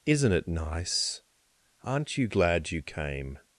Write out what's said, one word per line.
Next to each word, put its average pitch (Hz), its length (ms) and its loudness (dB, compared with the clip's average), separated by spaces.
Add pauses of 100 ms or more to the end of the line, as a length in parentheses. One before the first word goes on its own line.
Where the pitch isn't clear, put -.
"Isn't 143 260 4
it 87 160 2
nice? 82 720 -4 (640)
Aren't 143 340 -4
you 131 100 2
glad 85 460 2
you 82 100 -4
came?" 69 580 -6 (180)